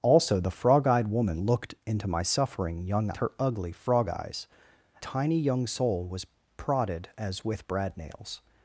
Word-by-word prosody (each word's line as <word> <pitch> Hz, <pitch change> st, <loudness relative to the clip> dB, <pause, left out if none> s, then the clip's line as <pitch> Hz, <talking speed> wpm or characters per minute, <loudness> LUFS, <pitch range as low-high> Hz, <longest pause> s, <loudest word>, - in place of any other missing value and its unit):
Also 165 Hz, -, +7 dB
the 95 Hz, +1 st, -1 dB
frog 135 Hz, +8 st, +5 dB
eyed 120 Hz, -4 st, +4 dB
woman 105 Hz, -6 st, 0 dB
looked 115 Hz, -2 st, 0 dB
into 105 Hz, -2 st, -3 dB
my 85 Hz, -2 st, -1 dB
suffering 95 Hz, -7 st, 0 dB
young 105 Hz, +3 st, -1 dB
her -, -, -2 dB
ugly 115 Hz, -10 st, -1 dB
frog 120 Hz, +6 st, +1 dB
eyes -, -, -7 dB, 0.5 s
tiny 155 Hz, +5 st, 0 dB
young 130 Hz, -4 st, +1 dB
soul 105 Hz, -5 st, 0 dB
was 95 Hz, +1 st, -7 dB, 0.3 s
prodded 110 Hz, -, -1 dB
as 95 Hz, -4 st, -6 dB
with 110 Hz, -2 st, -4 dB
brad 95 Hz, -1 st, -3 dB
nails. 80 Hz, -3 st, -11 dB
105 Hz, 160 wpm, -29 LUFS, 95-125 Hz, 0.5 s, Also